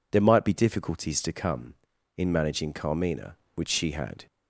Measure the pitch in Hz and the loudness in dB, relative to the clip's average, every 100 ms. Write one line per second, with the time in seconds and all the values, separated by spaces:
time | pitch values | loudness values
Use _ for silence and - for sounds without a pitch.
0 | _ 104 104 113 104 90 113 101 - 80 | _ 4 8 6 4 2 2 0 -4 -4
1 | - 73 - - 90 64 60 - _ _ | -4 -4 -4 -4 -4 -4 -10 -20 _ _
2 | _ - 90 85 78 76 78 76 78 78 | _ -4 0 2 0 -2 -6 -6 -4 -2
3 | 90 67 50 - _ - 82 - 82 73 | -2 -4 -10 -18 _ -8 -4 -2 -2 -4
4 | 60 50 - _ | -8 -10 -20 _